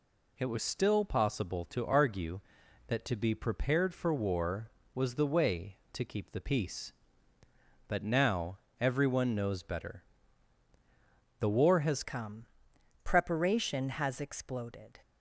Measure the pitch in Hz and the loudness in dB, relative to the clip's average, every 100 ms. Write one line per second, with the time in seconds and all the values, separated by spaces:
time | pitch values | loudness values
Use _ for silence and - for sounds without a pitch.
0 | _ _ _ _ 131 113 - - 196 214 | _ _ _ _ -4 -2 -4 0 2 2
1 | 202 131 107 - 92 90 85 - 98 135 | 2 2 2 0 -4 -4 -4 -4 2 4
2 | 143 98 82 95 - - - - - 113 | 4 0 -4 -6 -10 -20 -20 -20 -4 -4
3 | - 113 113 110 120 104 - 160 185 - | -2 0 0 0 -2 -2 0 2 0 -2
4 | 170 147 104 87 85 101 110 _ _ 127 | -2 0 2 2 0 -2 -8 _ _ -4
5 | 131 123 147 165 139 85 95 - _ - | -2 0 2 4 2 0 -6 -16 _ -8
6 | 123 107 - 95 - 139 90 - - _ | -4 -4 -6 -8 -2 -2 -2 -8 -12 _
7 | _ _ _ _ - _ _ - - 104 | _ _ _ _ -20 _ _ -20 -6 -4
8 | 101 127 135 92 85 95 _ _ 127 127 | 0 2 2 0 -4 -8 _ _ 0 2
9 | 139 127 127 104 101 95 - 85 - - | 2 2 2 0 0 -2 -4 -6 -6 -14
10 | _ _ _ _ _ _ _ _ _ _ | _ _ _ _ _ _ _ _ _ _
11 | _ _ _ _ 107 107 160 180 147 139 | _ _ _ _ 0 4 4 4 2 -2
12 | - 127 107 107 113 _ _ _ _ _ | -4 -8 -8 -12 -16 _ _ _ _ _
13 | - 175 - 165 175 226 - 135 135 127 | 2 2 4 0 2 2 0 -2 -4 -2
14 | 139 127 143 - - 127 117 110 107 - | -2 -2 -10 -10 -8 -8 -8 -14 -20 -20
15 | _ _ | _ _